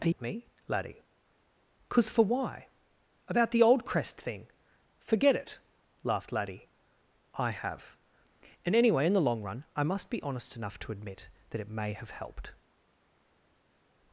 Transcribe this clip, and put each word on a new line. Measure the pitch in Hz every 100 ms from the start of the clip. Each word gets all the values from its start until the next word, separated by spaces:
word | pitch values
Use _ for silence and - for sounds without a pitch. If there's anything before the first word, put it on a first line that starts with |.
"Are | 165
at | -
me, | 120 226 - _ -
Laddie?" | 104 90 - _ _ _ _ _ _ _ _ _
"'Cause | - 226
for | -
why?" | 202 254 247 - - _ _ _ _ _ -
"About | 185 233
the | 233
old | 226 254
crest | - 170 117 -
thing!" | - 104 117 _ _ _ _ _
"Forget | - 214 277 220
it!" | - - _ _ _ _
laughed | 135 110 -
Laddie. | 113 104 95 - _ _ _ _ _ _
"I | - 123
have. | 104 101 78 - - _ _ _ _ - -
And | -
anyway, | 226 240 143 160
in |
the | 196 139
long | 117
run, | 101 110 - -
I |
must | 147 190 -
be | 233
honest | 143 127 - 117
enough | 107 -
to | -
admit | 101 107 95 - - _
that | 110
it | 104
may | 110 107
have | 101 110
helped. | - - - - - _ _ _ _ _ _ _ _ _ _ _ _ _ _ _